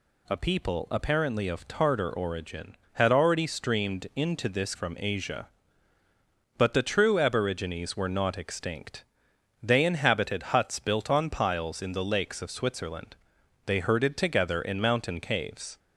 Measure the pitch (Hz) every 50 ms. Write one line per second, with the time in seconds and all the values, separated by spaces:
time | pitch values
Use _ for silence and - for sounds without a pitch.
0 | _ _ _ _ _ - 101 - - 175 185 190 - 101 90 82 - - - 107
1 | - - 151 156 160 139 113 107 101 90 85 - - - - - 156 147 135 107
2 | 92 82 - 87 90 87 82 82 80 - - 80 85 - - _ _ _ _ -
3 | 117 113 123 139 156 170 170 160 165 151 - - - 127 117 107 101 98 98 92
4 | - - _ 135 147 170 170 - - 110 92 98 95 - - - - 87 85 -
5 | 104 104 101 98 - - - - - - _ _ _ _ _ _ _ _ _ _
6 | _ _ _ _ _ _ _ _ _ _ _ - 117 117 - 135 123 - - 202
7 | 208 226 214 175 151 127 113 113 104 98 95 87 101 90 87 85 87 - - 101
8 | 95 92 92 98 98 95 87 90 85 - - - - 92 82 67 - - - -
9 | _ _ _ _ _ _ _ _ _ _ _ _ - 104 123 131 156 175 180 147
10 | 139 131 113 104 101 - 104 87 - - - 127 113 - - - - 104 107 110
11 | - - 143 147 160 156 - - 110 95 90 85 82 80 80 - 98 92 90 95
12 | 92 98 107 101 90 - - - 90 - - - - 127 - - - 82 82 65
13 | 55 - - _ _ _ _ _ _ _ _ _ _ - 98 95 87 - 113 117
14 | 127 139 143 - 190 175 - 104 92 85 85 85 - - 98 98 104 117 120 117
15 | - - 87 85 - - 117 92 - - - - - - - _ _ _ _